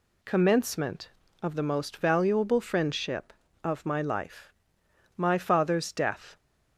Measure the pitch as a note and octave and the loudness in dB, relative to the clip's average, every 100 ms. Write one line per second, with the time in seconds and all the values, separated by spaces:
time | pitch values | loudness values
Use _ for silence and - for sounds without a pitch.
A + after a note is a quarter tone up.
0 | _ _ - F#3+ F#3 A#3 - - C#3+ - | _ _ -2 2 4 4 2 -6 -6 -6
1 | - _ _ _ E3+ D3+ D3+ C#3+ C#3+ - | -16 _ _ _ -6 -4 -2 -2 -4 -2
2 | E3 E3 F#3 G#3+ G#3 A#3+ - F3+ D#3 - | 2 2 2 0 2 0 0 0 0 -2
3 | - A2+ - _ _ _ E3 D3+ D#3 D3+ | -6 -6 -8 _ _ _ -6 -6 -4 -4
4 | D3+ G#2 - - - _ _ _ _ _ | -2 -4 -6 -16 -20 _ _ _ _ _
5 | _ - F3 F3+ F3+ F3 D#3 E3+ - - | _ -4 0 0 2 2 4 0 -2 -2
6 | B2+ G2+ - - _ _ _ | -2 -4 -16 -20 _ _ _